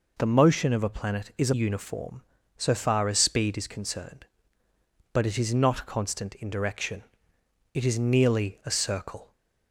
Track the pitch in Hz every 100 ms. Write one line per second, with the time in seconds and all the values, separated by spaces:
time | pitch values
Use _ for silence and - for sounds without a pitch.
0 | _ - 113 120 160 160 139 117 107 -
1 | 107 101 - - 127 127 110 101 - -
2 | - 127 _ _ _ _ - 120 - 107
3 | 104 101 - 120 107 101 - - 101 98
4 | 87 - - _ _ _ _ _ _ _
5 | _ 127 110 101 113 123 131 123 - 113
6 | 101 - 98 - 107 98 101 - - 92
7 | - _ _ _ _ _ _ 139 123 113
8 | 120 127 127 113 101 - - - - 98
9 | - - - _ _ _ _